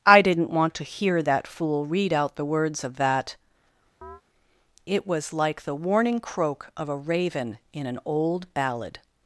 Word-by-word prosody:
I 205 0 +13
didn't 175 -4 +3
want 160 0 +2
to - - -6
hear 175 +4 0
that 140 -3 +2
fool 150 -3 -2
read 185 +5 0
out 145 -3 +1
the 150 - -4
words 155 0 -1
of 130 -1 -7
that... 135 -1 +1 1.5
It 200 +2 0
was 165 -4 -3
like 155 -1 0
the 145 - -5
warning 220 +9 +2
croak 160 -10 -4
of 155 -2 -6
a 145 - -3
raven 160 - -2
in 145 -3 -7
an 125 0 -6
old 165 +4 -1
ballad. 130 -6 -3
155 Hz, 170 wpm, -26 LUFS, 145-175 Hz, 1.5 s, I